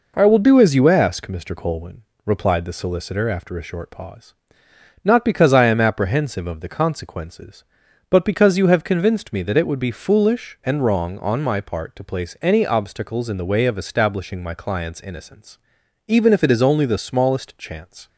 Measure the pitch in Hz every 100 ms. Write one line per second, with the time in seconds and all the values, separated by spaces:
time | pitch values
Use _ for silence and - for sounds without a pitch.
0 | _ - 208 220 226 269 196 135 143 180
1 | 98 - - 92 - 92 87 82 85 92
2 | _ _ - 104 101 85 85 - 90 87
3 | - 95 113 90 - 87 - 85 - -
4 | 90 110 _ _ _ _ _ _ _ _
5 | 190 233 233 - 160 131 117 113 113 -
6 | 95 139 147 - 87 82 85 - 160 151
7 | - 92 82 - - - _ _ _ _
8 | _ - - 180 208 185 185 175 - 180
9 | 202 220 - 101 87 120 170 139 123 -
10 | - 214 208 240 - - 127 147 123 95
11 | 85 98 98 123 147 101 - 82 - -
12 | 98 92 90 - 170 214 208 113 101 -
13 | 107 117 117 98 90 104 123 98 - -
14 | 107 98 - 92 87 85 - 92 82 82
15 | 98 87 - - - - _ _ _ _
16 | - 226 220 208 147 117 131 151 135 104
17 | - 127 131 131 - _ - - 90 -
18 | -